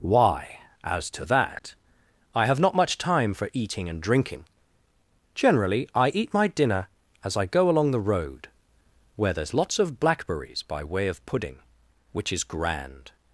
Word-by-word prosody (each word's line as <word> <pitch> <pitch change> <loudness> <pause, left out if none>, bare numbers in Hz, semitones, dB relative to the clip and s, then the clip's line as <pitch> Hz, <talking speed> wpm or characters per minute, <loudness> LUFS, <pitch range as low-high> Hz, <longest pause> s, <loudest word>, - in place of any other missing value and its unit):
"Why, - - +3 0.2
as - - -3
to - - -9
that, - - 0 0.6
I - - +3
have 135 +1 +3
not 190 +1 +5
much 180 -1 +3
time 155 - +1
for 105 +1 -5
eating 105 -7 -4
and 80 -1 -8
drinking. 120 +8 0 0.9
Generally - - +3
I 125 +1 +5
eat 215 +3 -2
my 210 +1 +4
dinner 95 - 0 0.3
as 100 +1 -3
I 100 - +1
go 180 - +4
along 155 -4 +4
the 125 - +1
road, 90 - -3 0.7
where - - +1
there's 75 - -5
lots 165 +4 +1
of 170 - 0
blackberries 160 0 -1
by 75 -1 -7
way 95 +6 -2
of 90 - -6
pudding 65 - -5 0.5
which - - -3
is - - -1
grand! 70 -5 -6
110 Hz, 160 wpm, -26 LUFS, -, 0.9 s, not